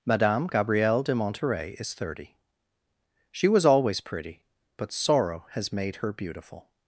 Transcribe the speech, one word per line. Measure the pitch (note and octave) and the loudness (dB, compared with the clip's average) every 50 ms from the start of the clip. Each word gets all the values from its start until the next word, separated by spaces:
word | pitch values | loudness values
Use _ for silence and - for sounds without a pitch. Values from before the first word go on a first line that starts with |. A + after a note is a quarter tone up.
| _ | _
Madame | A#2+ A2+ G2+ G#2+ G#2 G#2+ A#2+ E3 | 0 2 4 4 4 4 2 -2
Gabrielle | F3+ - A2 G#2 G#2+ G#2+ G#2+ G#2+ A2 A2+ B2+ | 0 0 0 2 2 2 2 4 4 2 2
de | C3+ C#3+ | 0 0
Monterey | C3 A#2+ G#2+ G2+ G#2 - - C3+ A2 E2+ D#2 F2 - | -2 0 -2 -2 -4 -4 -4 -4 -2 -4 -6 -10 -10
is | - A#2 - | -12 -12 -12
thirty. | - - G2+ E2 D2 - D2 - _ _ _ _ _ _ _ _ _ _ _ _ _ _ _ _ _ _ _ _ | -8 -8 -8 -8 -8 -10 -14 -18 _ _ _ _ _ _ _ _ _ _ _ _ _ _ _ _ _ _ _ _
She | - - - F#3+ | -4 0 2 4
was | A3 G3+ D#3+ | 4 6 6
always | D3+ C3+ C#3 C3 A2 F#2 - | 6 6 6 4 0 -2 -4
pretty, | _ - G#2+ E2+ D2+ E2 E2 _ _ _ _ _ _ _ _ | _ -8 -10 -8 -8 -10 -14 _ _ _ _ _ _ _ _
but | - G#2+ - | -10 -10 -8
sorrow | - - - - D3+ C3+ G#2 E2+ E2+ E2 - _ | -8 -4 0 2 2 2 2 0 -4 -8 -12 _
has | - A2+ G2+ - | -8 -8 -6 -4
made | - G2+ G2 G2 F#2 | -4 -4 -4 -4 -6
her | - - G#2+ | -6 -6 -6
beautiful. | G2+ - G2+ E2+ D#2+ F2 - - - F2 _ _ _ _ _ | -6 -6 -8 -8 -8 -12 -14 -16 -20 -20 _ _ _ _ _